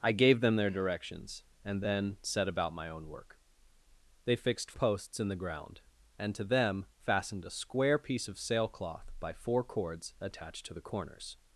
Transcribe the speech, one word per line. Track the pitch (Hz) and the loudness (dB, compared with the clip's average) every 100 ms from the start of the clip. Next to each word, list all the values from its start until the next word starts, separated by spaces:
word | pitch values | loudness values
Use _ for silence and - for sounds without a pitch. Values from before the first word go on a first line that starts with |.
I | 117 | 2
gave | 107 127 127 | 8 8 8
them | 117 | 6
their | 110 104 | 4 2
directions, | 95 95 87 - 87 85 - - _ | 2 0 0 -4 -10 -10 -14 -16 _
and | 101 101 | -6 -2
then | 101 101 101 98 | 0 2 0 -2
set | - 107 95 | -2 0 0
about | 90 85 | 2 -2
my | 80 80 | -2 -8
own | 80 78 | -8 -10
work. | 76 - - _ _ - - - - - - | -12 -14 -20 _ _ -20 -20 -20 -20 -20 -6
They | - | 0
fixed | 120 127 120 - | 2 2 0 -4
posts | - 120 101 - - | 2 2 2 -2 -2
in | 104 | -2
the | 92 | -2
ground, | 90 78 - - - _ - - | -4 -6 -10 -16 -20 _ -20 -6
and | 104 | -4
to | 101 | -4
them | 101 131 113 98 95 _ | 0 4 4 0 -6 _
fastened | - 98 - 98 | 0 0 0 -8
a | 85 | -8
square | - - 127 135 147 | -10 -4 0 4 2
piece | - 123 - | 0 -4 -4
of | 95 | -10
sailcloth | - 113 110 - 87 82 - - | -2 0 0 -4 -8 -8 -10 -8
by | 82 | -8
four | - - 120 | -6 0 0
cords | 120 110 85 82 - - | 0 -4 -4 -6 -12 -8
attached | 98 - 80 - - | -10 -8 -12 -12 -12
to | |
the | 85 | -12
corners. | - 107 82 - - - _ | -6 -6 -6 -10 -16 -16 _